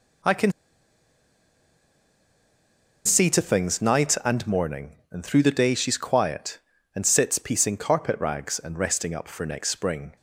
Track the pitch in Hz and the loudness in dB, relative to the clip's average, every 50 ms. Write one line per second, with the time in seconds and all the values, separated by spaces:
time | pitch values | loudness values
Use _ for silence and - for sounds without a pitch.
0 | _ _ _ _ _ 185 190 - - 202 - _ _ _ _ _ _ _ _ _ | _ _ _ _ _ 0 2 2 2 0 0 _ _ _ _ _ _ _ _ _
1 | _ _ _ _ _ _ _ _ _ _ _ _ _ _ _ _ _ _ _ _ | _ _ _ _ _ _ _ _ _ _ _ _ _ _ _ _ _ _ _ _
2 | _ _ _ _ _ _ _ _ _ _ _ _ _ _ _ _ _ _ _ _ | _ _ _ _ _ _ _ _ _ _ _ _ _ _ _ _ _ _ _ _
3 | _ - - - - 170 - - - - 110 95 90 90 - - 107 113 120 143 | _ 2 4 4 4 6 4 2 4 4 2 2 2 0 -2 0 2 4 4 4
4 | 147 147 - - - 120 120 120 95 107 101 90 87 78 73 69 69 73 - _ | 4 2 0 0 0 0 0 0 0 0 0 0 0 0 -4 -8 -10 -12 -16 _
5 | _ _ - 87 90 - - 143 139 143 135 - 123 127 127 - - 131 - - | _ _ -12 -12 -6 2 2 4 4 4 4 4 2 2 2 0 -2 -4 -4 -6
6 | - - - 127 107 82 73 - - - - - _ _ _ _ _ _ _ 98 | -2 0 0 0 2 0 -4 -6 -10 -12 -14 -14 _ _ _ _ _ _ _ -4
7 | 98 - - - 127 - - - - - 120 - - 107 104 98 - - 151 160 | 0 2 2 2 2 0 -2 -6 -4 -4 -2 0 0 -2 -2 -4 0 0 0 0
8 | - - 107 - 87 78 73 71 71 - - - - 80 82 82 95 90 - - | 2 -4 -2 -2 -2 -2 -2 -4 -6 -8 -8 -8 -8 -8 -4 -2 -2 -2 -2 -2
9 | - 87 82 78 - - - - 87 78 73 - - - - - - 92 82 71 | -4 -6 -6 -8 -10 -12 -8 -8 -6 -6 -6 -6 -6 -8 -6 -2 -2 -4 -4 -4
10 | 71 71 - _ | -8 -14 -16 _